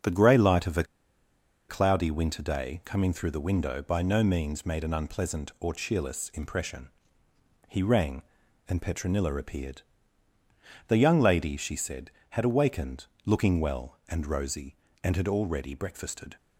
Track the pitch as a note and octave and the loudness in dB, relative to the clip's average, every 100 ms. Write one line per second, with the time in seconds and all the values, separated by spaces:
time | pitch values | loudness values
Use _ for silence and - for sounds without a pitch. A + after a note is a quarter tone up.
0 | - F2+ A2 C3 G2+ F2 F2 E2+ E2 _ | 0 6 8 8 8 4 2 -2 -4 _
1 | _ _ _ _ _ _ _ - G2 F#2+ | _ _ _ _ _ _ _ 0 2 4
2 | E2+ D#2 D#2+ - D#2 C#2+ B1+ E2+ - G2 | 0 0 -2 -2 -4 -4 -6 -10 -6 0
3 | F#2 F2 F2 D2+ D#2 G2 C#2+ C2 C#2+ E2+ | 0 0 -4 -4 -2 0 0 -6 -2 0
4 | F2+ G#2+ G#2+ F2 D2 D2 F2 D#2+ D#2+ D#2+ | 2 2 4 2 -2 -6 -4 -4 -2 -4
5 | D2+ - G#2 D#2+ C#2+ _ E2+ D#2+ - G2+ | -4 -4 -4 -4 -10 _ -6 -6 -4 -2
6 | C#2 C#2 - - D2 F#2 - - C2+ _ | -2 -8 -10 -10 -6 -6 -6 -12 -18 _
7 | _ _ _ _ _ _ _ G2 F#2+ A#2 | _ _ _ _ _ _ _ -2 2 2
8 | D2+ C2 - _ _ _ - F2+ - E2+ | 2 -4 -16 _ _ _ -6 -4 -4 -4
9 | F#2 G2+ E2+ C#2 - C#2+ C2+ C2+ _ _ | -2 0 0 -4 -6 -10 -10 -12 _ _
10 | _ _ _ _ _ _ - - _ A2 | _ _ _ _ _ _ -20 -20 _ 4
11 | C#3+ E3+ A2 E2+ D2+ C#2+ - D2+ - C2 | 6 6 6 4 0 -6 -8 -8 -8 -10
12 | - _ _ - A#2+ B2 C#3+ - C2+ C2 | -14 _ _ -2 0 2 2 0 -8 -8
13 | - _ - G#2 G#2 F2 D2+ C2 B1+ _ | -16 _ 0 2 4 2 0 -4 -10 _
14 | _ E2 D2 C#2+ C#2 D2+ C2+ _ _ _ | _ -6 -2 -4 -4 -8 -12 _ _ _
15 | F#2 F#2+ F#2+ G2+ G2+ D2+ C2+ C#2 F#2 - | -2 0 0 0 0 -4 -6 -8 -10 -8
16 | F2+ - - - _ | -12 -12 -16 -18 _